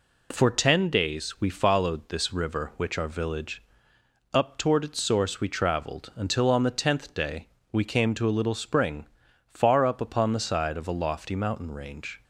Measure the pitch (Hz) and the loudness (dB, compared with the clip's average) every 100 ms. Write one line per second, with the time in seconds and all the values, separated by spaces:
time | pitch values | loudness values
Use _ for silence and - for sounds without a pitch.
0 | _ _ _ - 123 120 135 165 185 120 | _ _ _ 4 4 6 4 4 4 2
1 | 80 78 - - 101 - 101 98 90 80 | 0 -4 -8 -2 -4 2 4 4 2 -2
2 | - 85 - 90 80 78 73 - 85 - | -6 -6 -4 -2 -4 -4 -6 -6 -4 -4
3 | 80 82 82 78 78 - _ _ _ _ | -6 -4 -4 -4 -8 -14 _ _ _ _
4 | _ _ _ 131 139 - 156 156 147 - | _ _ _ 0 0 -2 2 2 0 -6
5 | - 107 95 - 101 - 92 78 - - | 0 2 2 -2 -4 0 0 0 -4 -12
6 | - - 95 - 127 123 123 123 151 143 | -14 -6 -2 2 4 4 2 0 0 -2
7 | - - 73 78 - _ _ 110 104 123 | -4 -6 -4 -6 -14 _ _ -2 0 2
8 | 113 110 117 107 113 110 - 151 98 73 | 2 2 0 0 -2 -4 -2 0 0 -4
9 | - _ _ _ _ - 117 135 127 123 | -14 _ _ _ _ 2 4 6 4 0
10 | 113 117 110 113 - 85 78 80 80 87 | -4 0 2 0 0 0 0 -4 -4 -2
11 | 80 78 - 95 104 - 85 71 69 71 | -2 -4 -4 -2 -2 -4 -8 -10 -10 -12
12 | - - | -14 -14